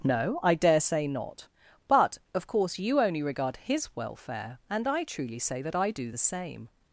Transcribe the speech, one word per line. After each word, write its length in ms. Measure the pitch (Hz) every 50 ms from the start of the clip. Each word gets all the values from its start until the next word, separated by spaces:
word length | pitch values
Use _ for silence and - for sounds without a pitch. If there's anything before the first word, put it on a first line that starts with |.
| -
"No, 360 | - 165 - 120 170 269 349
I 140 | - 175 170
dare 240 | 160 - 170 156 156
say 280 | - - 165 156 151
not. 400 | 143 139 123 107 104 - - - _ _ _ _ - _ _ _
But, 300 | - 269 262 180 - - - _ _ -
of 140 | - -
course, 320 | - - 214 190 175 - -
you 200 | 185 226 277 294
only 220 | 240 196 165 151
regard 360 | 147 143 135 - 135 131 127
his 380 | - - - 269 311 - - _
welfare, 640 | - 113 113 110 - - - 120 107 104 113 127 - _ _
and 180 | 208 220 233
I 160 | 269 285 330 339
truly 360 | - - - 139 117 113 123
say 220 | - - 131 127
that 140 | 135 160 160
I 160 | - 190 208
do 200 | 220 - 123 117
the 80 | 110
same. 520 | 113 - - 185 180 180 160 123 113 113 110 _ _ _ _